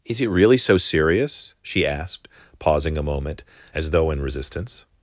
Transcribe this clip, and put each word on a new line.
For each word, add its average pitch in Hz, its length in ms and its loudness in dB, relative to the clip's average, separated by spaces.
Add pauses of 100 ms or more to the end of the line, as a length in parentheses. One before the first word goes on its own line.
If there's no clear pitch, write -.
"Is 117 160 -6
it 127 80 0
really 104 300 6
so 98 220 4
serious?" 87 800 0
she 90 240 -2
asked, 73 420 -6 (300)
pausing 78 400 0
a 73 60 -4
moment, 73 400 -6 (300)
as 78 180 -4
though 80 200 2
in 71 100 -4
resistance. 69 640 -8 (180)